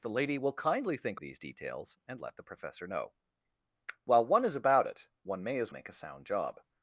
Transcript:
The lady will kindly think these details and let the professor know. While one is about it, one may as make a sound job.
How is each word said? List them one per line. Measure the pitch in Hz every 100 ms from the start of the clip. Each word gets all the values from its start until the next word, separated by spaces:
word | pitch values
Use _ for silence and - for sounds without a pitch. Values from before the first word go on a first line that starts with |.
The | 117
lady | 113 139 143
will | 135
kindly | - 156 220 233 139
think | 120 95
these | 71 67
details | 71 65 65 64 - - -
and | 127
let | 60 -
the |
professor | - 98 78 - 90
know. | 87 57 _ _ _ _ _ _ _ - -
While | - 120 117
one | 214
is | 247 139
about | 135 135 113
it, | - - _
one | 92 95
may | 98 131
as | 113
make | 67 -
a |
sound | - 76 69 67
job. | 101 69 - _ _